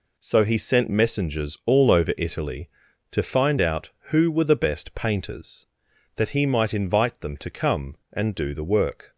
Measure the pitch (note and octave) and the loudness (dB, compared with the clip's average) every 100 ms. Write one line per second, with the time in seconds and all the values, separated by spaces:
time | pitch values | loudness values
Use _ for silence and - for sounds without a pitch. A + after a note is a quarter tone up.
0 | _ _ - A2+ G#2+ A2+ - B2 - G#2 | _ _ 0 2 2 0 2 2 2 0
1 | A#2 - E2+ D2+ D2 - - C3+ C3 F2 | 0 0 -4 -4 -6 -4 2 4 6 4
2 | D#2+ - D#2+ - D2 C2+ E2+ _ _ _ | 2 -2 -4 -4 -6 -8 -12 _ _ _
3 | _ - - C3 C#3 C#3+ E2+ D#2+ - _ | _ -6 -2 0 2 2 0 0 -8 _
4 | - D#3 E3 D#3 D3+ D3 D#2 D2+ - - | -2 2 2 0 2 2 2 -2 -8 -6
5 | A2+ G2+ - - - - _ _ _ _ | -2 -2 -4 -12 -14 -20 _ _ _ _
6 | _ - A2 C#3+ C#3+ B2 A2 G#2 F#2+ G#2 | _ -4 -2 0 2 2 0 0 2 2
7 | A#2 _ D#2 C#2+ F2+ - D3+ F#2 C#2 - | 2 _ -8 -8 -10 -4 -2 -2 -4 -14
8 | _ - A2 F#2+ C#2+ C#2+ D#2+ G#2 D#2 - | _ -4 -2 -2 -4 -4 0 0 0 -4
9 | - | -20